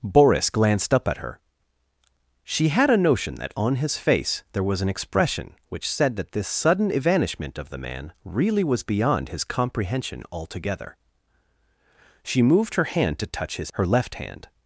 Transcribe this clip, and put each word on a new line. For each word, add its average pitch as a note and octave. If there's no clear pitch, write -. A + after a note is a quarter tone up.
Boris A2+
glanced G#2+
up -
at D2+
her. A#1+
She -
had B3
a A#3
notion C#3
that A#1+
on A#2+
his C#3+
face -
there G2
was F#2+
an F#2+
expression -
which -
said C3
that G2
this G#2
sudden F#3
evanishment C3
of C#2+
the C2+
man C2
really F#3
was C3+
beyond G#2
his -
comprehension A#2+
altogether. F2
She B2+
moved F3
her E3
hand F#2
to G2+
touch -
his D2+
her G2
left A#2+
hand. -